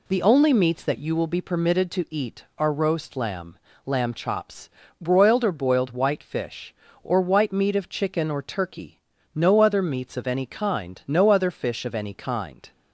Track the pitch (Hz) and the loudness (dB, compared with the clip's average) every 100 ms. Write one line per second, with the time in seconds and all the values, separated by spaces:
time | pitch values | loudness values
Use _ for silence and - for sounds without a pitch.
0 | _ 190 190 277 302 240 170 165 - 123 | _ 0 4 6 6 4 2 0 -4 -4
1 | 151 160 160 175 - 170 170 175 185 185 | -2 -2 0 -2 -2 -2 2 0 0 -4
2 | 170 156 123 - _ - 151 147 156 165 | -6 -6 -6 -8 _ -2 -2 0 0 0
3 | - 131 113 92 85 85 _ _ - 135 | -6 -6 -4 -4 -10 -18 _ _ -4 -2
4 | 123 120 127 101 - - - _ - _ | -2 -4 -6 -6 -8 -20 -20 _ -20 _
5 | 160 180 208 240 226 151 131 127 127 123 | 2 4 6 4 0 -2 0 0 0 -2
6 | 135 143 _ 120 85 - - _ _ _ | -2 -2 _ -6 -6 -12 -20 _ _ _
7 | - 185 180 190 220 196 196 202 185 - | -2 0 2 2 2 0 0 0 -4 -6
8 | 190 180 156 143 - - 180 - - _ | -4 -2 -2 -4 -6 -6 -6 -6 -14 _
9 | _ _ _ 156 170 214 214 202 180 131 | _ _ _ 0 4 6 4 2 -2 -4
10 | 127 - 120 127 127 - 208 139 90 92 | -4 -6 -4 -4 -6 -6 -4 -4 -6 -12
11 | - 156 208 196 180 - 123 117 123 107 | -2 2 4 4 2 -2 -6 -4 -6 -6
12 | 104 98 - 120 85 58 - _ _ | -6 -8 -6 -4 -6 -12 -20 _ _